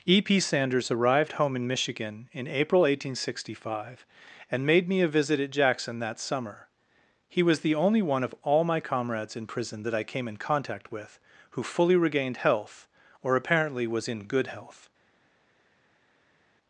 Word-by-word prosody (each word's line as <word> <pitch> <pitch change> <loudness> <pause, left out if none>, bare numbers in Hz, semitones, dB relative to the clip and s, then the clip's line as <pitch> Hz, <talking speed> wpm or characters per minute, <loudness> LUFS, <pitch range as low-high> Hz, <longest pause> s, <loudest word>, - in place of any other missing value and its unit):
E 185 +3 +7
P 200 -1 +3
Sanders 135 -8 +1
arrived 125 +5 +3
home 145 -3 0
in 125 -1 -3
Michigan 120 -3 -3
in 125 -2 -8
April, 155 +7 +4
eighteen 140 -2 -1
sixty 110 -2 -6
five, 110 -1 -8 0.4
and 125 +2 -2
made 175 +4 +5
me 190 -1 +2
a 175 - +4
visit 150 -1 +1
at 140 - -3
Jackson 130 -4 +1
that 115 -1 -5
Summer. 125 -8 -6 0.6
He 180 - +1
was 165 -3 +4
the 155 -2 +1
only 205 +8 +4
one 135 -7 0
of 125 - -5
all 150 +2 +4
my 165 -1 0
comrades 120 -6 -4
in 115 -2 -8
prison 110 -2 -7
that 115 0 -3
I 110 - -2
came 130 0 -6
in 105 - -10
contact 120 -5 -4
with, 105 -1 -12 0.3
who - - -6
fully 175 +1 +3
regained 145 -7 +1
health, - - -1 0.4
or 130 - +1
apparently 140 -4 +1
was 115 +1 -3
in 110 -5 -7
good 130 +2 0
health. - - -15
130 Hz, 170 wpm, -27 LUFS, 120-155 Hz, 0.6 s, E